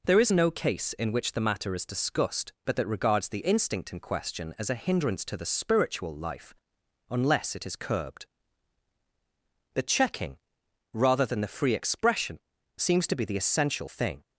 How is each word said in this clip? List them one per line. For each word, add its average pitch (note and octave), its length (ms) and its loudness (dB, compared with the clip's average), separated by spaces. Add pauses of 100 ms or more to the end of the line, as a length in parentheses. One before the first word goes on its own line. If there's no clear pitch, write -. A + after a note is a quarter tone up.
There F#3 160 6
is A#3 140 4
no E3+ 180 6
case - 440 -2
in A2+ 180 -2
which A#2 220 -2
the A2+ 100 0
matter G2+ 320 0
is F2+ 100 -2
discussed, - 680 -2 (120)
but C3 120 -2
that G#2+ 100 0
regards G#2+ 420 0
the G#2 100 -4
instinct E3 540 0
in F2 80 -8
question E2 600 -6
as A2 100 -2
a B2+ 60 0
hindrance D3+ 500 0
to G2 120 -6
the F2 80 -6
spiritual B2 720 0
life D#2 380 -8 (560)
unless B2+ 460 0
it - 100 -8
is - 120 -6
curbed. D#2+ 500 -4 (1500)
The B2+ 80 2
checking, - 560 0 (560)
rather B2+ 320 4
than A2 160 -2
the G#2 60 0
free C3 260 2
expression, - 640 0 (400)
seems F3 300 2
to D#3+ 80 0
be B2 100 -2
the G2 120 -2
essential C#3+ 520 0
thing. D#2 380 -4 (140)